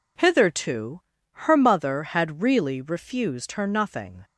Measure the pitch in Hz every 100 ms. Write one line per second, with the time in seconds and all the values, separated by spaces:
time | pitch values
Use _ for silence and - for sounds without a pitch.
0 | _ - 349 330 185 - - 113 110 170
1 | _ _ _ - - 311 254 185 139 139
2 | 151 170 160 151 233 262 143 131 139 170
3 | - 254 214 123 - - 202 208 208 123
4 | 98 90 95